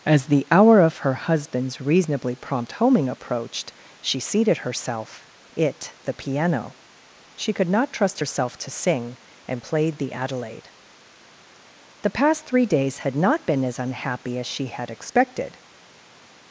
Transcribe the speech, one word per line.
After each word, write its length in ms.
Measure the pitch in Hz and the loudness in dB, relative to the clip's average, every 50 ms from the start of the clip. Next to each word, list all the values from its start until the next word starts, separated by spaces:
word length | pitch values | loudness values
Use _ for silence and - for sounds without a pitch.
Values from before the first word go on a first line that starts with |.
| _ | _
As 200 | 147 156 143 - | 6 4 4 4
the 220 | 151 147 143 - - | 4 0 0 2 4
hour 320 | 165 180 214 226 226 208 | 6 8 8 10 10 8
of 180 | 170 160 - - | 8 6 2 0
her 140 | - 139 131 | -2 -2 -2
husband's 680 | - - - 165 151 143 - - 127 131 131 - - | -2 0 0 0 0 0 -4 -4 -4 -4 -4 -6 -4
reasonably 560 | 131 139 156 185 175 156 143 127 - 127 123 | 0 2 4 4 4 2 -2 -2 -2 -4 -6
prompt 380 | - - - 143 123 120 - - | -6 -6 -4 -4 -4 -4 -6 -2
homing 340 | - 226 254 269 185 139 | 0 4 4 4 4 2
approached 640 | 127 127 - - - 123 117 117 117 - - - - - - - - - - | 0 -4 -8 -6 -6 -4 -4 -4 -6 -10 -10 -12 -12 -16 -20 -20 -20 -20 -10
she 180 | - - - 135 | -6 -6 -6 -4
seated 380 | - - - 208 226 214 165 | -4 0 0 2 4 4 2
herself 680 | - - 135 123 - - - 120 113 110 - - - - - - - - - - | 0 -2 -6 -6 -6 -6 -6 -6 -6 -8 -12 -16 -20 -20 -20 -20 -20 -20 -10 -2
it 380 | 156 165 143 - - - - - - - | 0 0 0 0 -4 -14 -16 -16 -8 -8
the 80 | - - | -8 -8
piano. 600 | - - 147 135 143 160 180 160 117 - - - - - - - - - - - - - - - | -6 -6 -4 -2 0 0 0 0 -2 -4 -8 -16 -20 -20 -20 -20 -20 -20 -20 -20 -20 -20 -20 -14
She 180 | - - - 202 | -6 -6 -4 -2
could 160 | - 185 170 | 0 0 2
not 240 | 190 220 277 - - | 2 0 0 -2 0
trust 280 | - 208 185 - - | 0 0 0 0 -4
herself 380 | 147 - - - 131 123 - - | -6 -4 -2 -2 -2 -2 -4 -10
to 120 | - 135 | -14 -12
sing, 460 | - - - 185 160 127 117 120 123 - - - - - - | -10 -2 0 0 0 0 -4 -8 -12 -14 -20 -20 -20 -18 -8
and 160 | - 127 120 | -8 -8 -8
played 380 | - - 160 156 156 165 151 | -6 -4 -2 0 0 0 -2
the 160 | 147 143 127 - | -4 -6 -6 -4
"Adelaide." 560 | 123 127 131 135 127 117 110 113 110 - - - - - - - - - - - - - - - - - - - - - - - - - - - - - | -6 -6 -6 -6 -6 -8 -10 -12 -16 -18 -20 -20 -20 -20 -20 -20 -20 -20 -20 -20 -20 -20 -20 -20 -20 -20 -20 -20 -20 -20 -20 -20 -20 -20 -20 -20 -4 -4
The 80 | 196 | -4
past 340 | - - 269 302 320 - - | 0 2 2 2 2 0 -4
three 220 | - 254 254 247 | 0 2 2 4
days 320 | 208 165 139 135 135 - - | 4 2 2 2 0 -4 -4
had 160 | - 143 123 | -6 -2 0
not 320 | 143 175 214 294 339 - | 2 2 2 2 0 0
been 180 | - 151 135 131 | -2 0 0 0
as 140 | 127 123 - | -2 -4 -4
unhappy 580 | 123 127 127 - - 143 127 - - 127 123 | -6 -6 -6 -6 -6 -6 -6 -6 -6 -6 -6
as 80 | 127 123 | -6 -6
she 220 | - - - 139 | -6 -6 -6 -6
had 240 | 120 - - 123 117 | -6 -6 -8 -10 -10
expected. 680 | 113 - - - - 240 262 254 - - - - - - - - - - - - - - - - - - - - - - - - | -10 -14 -14 0 2 2 2 2 -2 -8 -8 -8 -10 -20 -20 -20 -20 -20 -20 -20 -20 -20 -20 -20 -20 -20 -20 -20 -20 -20 -20 -20